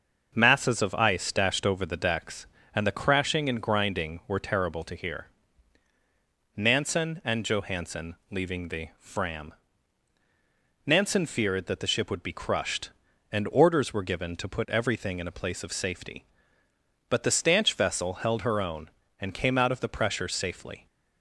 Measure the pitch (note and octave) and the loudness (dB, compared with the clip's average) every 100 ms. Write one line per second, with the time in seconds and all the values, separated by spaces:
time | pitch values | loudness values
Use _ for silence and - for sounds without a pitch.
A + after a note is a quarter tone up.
0 | _ _ _ - A#2+ C#3 - A#2 G2+ - | _ _ _ 6 6 8 4 2 0 4
1 | A2 F2+ - - F#2+ - G#2 F#2+ E2+ E2 | 4 4 0 2 2 2 0 0 -2 0
2 | F2+ E2 - - - _ _ G#2+ G#2 - | 0 0 -4 -16 -16 _ _ 0 0 0
3 | - C#3+ C#3+ D#3+ C#3+ A#2+ G#2+ G#2 G2+ F2+ | 4 4 2 0 0 -2 2 2 2 -2
4 | D#2+ E2 - G2 - G2+ F2+ D#2+ D#2+ F2 | -6 -8 -4 -4 0 0 0 -4 -8 -8
5 | F2+ D2 - _ _ _ _ _ _ _ | -8 -8 -12 _ _ _ _ _ _ _
6 | _ _ _ _ _ - A2 C3 D3+ E3+ | _ _ _ _ _ 2 4 4 2 -2
7 | D#3+ D#3+ A#2+ A2+ G2+ G#2+ - F#2 F2 D#2+ | -2 -4 -2 -2 0 -2 0 -6 -4 -8
8 | E2 F2 _ G2 F2+ F2+ E2+ E2 D#2+ _ | -8 -12 _ -6 -4 -6 -6 -8 -8 _
9 | - - F2+ D#2 D2+ - _ _ _ _ | -8 -4 -2 -4 -12 -18 _ _ _ _
10 | _ _ _ _ _ _ _ _ - F3 | _ _ _ _ _ _ _ _ 2 2
11 | G3+ G3+ D#3+ - G#2 F#2 F2 F#2+ - - | 4 0 0 0 0 0 -4 -4 -2 -2
12 | G#2+ F#2 F2 - - F2+ - - - _ | -2 -4 -6 -8 -2 -2 -2 -6 -8 _
13 | _ _ _ G#2 G2+ B2 E3+ E3 A#2+ G#2+ | _ _ _ -4 0 6 6 6 0 -2
14 | F#2+ F2 F2 E2+ F2+ - A2+ A2 A#2 A2 | -2 -4 -4 -6 -6 -4 0 0 0 -2
15 | G2+ F2+ F2 - F#2 F2+ - - F#2+ F2+ | -4 -4 -6 -6 -6 -6 -6 -4 -4 -6
16 | - - _ _ _ _ _ _ _ _ | -10 -16 _ _ _ _ _ _ _ _
17 | _ B2 B2 - D#3+ F#3 G#3 - F#2+ - | _ 0 2 2 4 4 2 2 0 2
18 | F2+ F#2 A#2 A#2 B2 G#2+ F#2 D#2 - _ | -4 -2 0 0 0 0 -2 -6 -10 _
19 | _ _ G2 - C3 C3 B2 B2+ A2+ - | _ _ -8 0 2 4 2 0 -4 -2
20 | G#2+ - F#2 - F#2 - - - _ _ | -2 -2 -6 -4 -4 -6 -14 -16 _ _
21 | _ _ | _ _